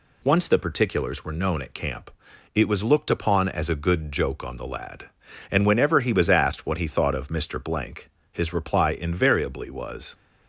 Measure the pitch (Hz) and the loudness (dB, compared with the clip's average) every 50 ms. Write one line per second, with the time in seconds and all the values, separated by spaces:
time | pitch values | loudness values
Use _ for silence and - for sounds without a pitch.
0 | _ _ _ _ _ 127 156 180 - - - - - 85 80 - 110 98 - - | _ _ _ _ _ 4 4 4 4 4 2 2 2 -2 0 0 0 2 0 -2
1 | 67 62 69 - - 80 78 82 95 95 85 76 65 - _ - - 73 58 55 | -2 -2 -6 -8 -8 -6 -4 -2 0 0 0 -2 -4 -8 _ -6 -6 -6 -6 -8
2 | - - - _ _ - - - - _ _ 107 110 92 107 95 101 117 147 151 | -12 -16 -20 _ _ -20 -20 -20 -20 _ _ 2 4 4 2 0 4 2 2 2
3 | - - - - - 110 101 95 95 92 - 78 80 80 82 73 73 90 90 80 | 2 -2 -2 0 2 2 2 2 2 0 -2 -2 -2 -2 -2 0 2 2 2 2
4 | 78 76 69 - 80 67 67 - - 62 62 60 60 65 62 55 57 - 50 - | 0 -4 -2 -2 -2 -2 -2 -6 -8 -10 -10 -10 -10 -8 -8 -10 -10 -12 -14 -16
5 | - - _ _ _ - - - - - - 98 101 104 107 113 135 151 160 143 | -18 -20 _ _ _ -20 -20 -20 -10 -2 0 2 4 4 4 4 4 4 2 2
6 | 120 123 107 92 87 95 92 80 71 69 - - - 76 80 80 87 73 - - | 2 2 2 2 4 4 4 4 4 0 -2 -4 -4 -4 -2 -2 -4 -2 0 0
7 | 78 71 69 67 69 69 78 80 76 - - - 65 78 80 76 60 53 - - | 2 2 0 -2 -4 -4 -2 -2 -2 -2 -4 -6 -4 -4 -4 -4 -4 -8 -12 -16
8 | - _ _ _ _ _ _ - 85 80 87 85 76 - - 95 80 78 78 - | -18 _ _ _ _ _ _ -4 -4 -2 -2 -4 -4 0 2 2 2 2 0 -2
9 | 82 85 85 92 131 135 120 85 73 69 65 67 62 60 67 64 62 55 60 - | -4 -4 -2 2 2 2 2 2 0 -4 -6 -8 -10 -8 -8 -10 -10 -8 -10 -10
10 | - - - _ _ _ _ _ _ | -12 -12 -14 _ _ _ _ _ _